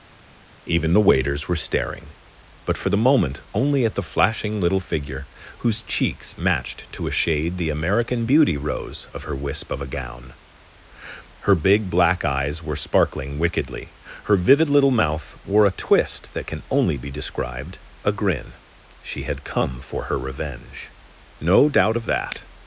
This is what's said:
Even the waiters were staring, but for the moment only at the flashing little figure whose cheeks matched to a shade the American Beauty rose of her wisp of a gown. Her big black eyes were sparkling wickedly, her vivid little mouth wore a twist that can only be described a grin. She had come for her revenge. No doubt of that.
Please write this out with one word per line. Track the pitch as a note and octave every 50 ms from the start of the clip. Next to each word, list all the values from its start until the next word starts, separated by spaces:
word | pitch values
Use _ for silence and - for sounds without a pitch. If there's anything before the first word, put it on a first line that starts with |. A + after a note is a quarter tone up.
| - - - - - - - - - - - - -
Even | - E2+ E2 D2+ D#2+ F2
the | G#2
waiters | G#2+ F#2 C#2+ C2 B1+ C#2+ C#2+ C#2+ -
were | - E2+
staring, | D#2+ - - - C#2 B1 - - G1+ - C#2+ - - - - - - - - - - -
but | - -
for | - - F#2+
the | F2+
moment | G#2 A2+ B2+ C#3+ B2 E2+ C#2 C2+ - - - -
only | - C3 D3 C#3+ C#3 A#2+
at | A2 -
the | - F2
flashing | - - - E2+ G#2+ A2 - - G#2 G#2+ G#2
little | F#2 E2+ F#2+ F#2+
figure | F2+ - E2+ D2+ C#2+ C2+ C2 C2+ C#2 - - - - - - -
whose | - A#2 G#2+ -
cheeks | - - - - C3+ F2 D2 - - - -
matched | - E2 F#2 E2+ C2 B1 - - - - -
to | - - E2+
a | D2+
shade | C#2+ - - E2 D#2 D2+ D#2 E2+ F2+
the | F2+ F2 D#2
American | D2 D2+ D#2+ F2 G2+ A#2 A#2+ - B2+ A#2+ A2+
Beauty | A#2 C#3 D#3+ D3+ A2 D2+ C#2+
rose | C#2+ D2 C2 A#1 A1+ A1+ A#1+ - - - -
of | C2+ -
her | D2+ D2
wisp | C2+ C#2 C#2 C2+ - - -
of | C2+ C2+
a | C#2+
gown. | C2+ C#2 C#2 B1+ A#1+ A#1 A#1+ B1+ B1+ - - - - - - - - - - - - - - - - - - - - - -
Her | - - G2
big | E2 D#2 F#2+ G2+ A2 G#2+ F#2
black | - F2+ F2 E2+ F2+ E2+ -
eyes | D2+ C2+ C2+ C#2 C#2+ D2+ D2+ D#2+
were | E2 D2+
sparkling | - - - - F#2+ E2+ D#2 - D2+ C#2 C#2 C#2+ D2
wickedly, | E2 E2+ - G2 D#2 - B1 A#1 G#1+ - - - - - - - -
her | - G#2+
vivid | F#2 F2+ A2+ C#3 C#3 E3 D3
little | C#3+ C#3+ C3+ C#3
mouth | C3 A2+ E2 D2+ D#2 D#2+ - - - - -
wore | F#2 G2 G#2+ G#2
a | G2
twist | - - - - G#3 F#3 - - - - - - -
that | E2 D2 -
can | E2 D2+ - -
only | - C#3+ B2+ F2+ D2+ C2
be | B1+ C#2+
described | C2+ C#2 - - - - B1+ B1 B1 B1 C2+ E2 - - - - - - -
a | G#2+
grin. | G#2 G2+ G#2+ G2 D#2+ A#1 G1+ G#1+ - - - - - - - - - -
She | - - - -
had | C#2 D2 C#2+ C2+ -
come | - - B2 G2+ C#2 B1+ B1
for | - - - C2+ B1
her | - D2 C2
revenge. | B1+ C2+ C2 C#2+ D#2 D2 B1+ A1 - - - - - - - - - - - - - - - -
No | - E2 F#2 A2+ C#3+ D3+
doubt | C3 G2+ F#2 G#2 G#2+
of | A#2 A2+
that. | F#2+ C#2 A#1 G1+ - - - - - - - -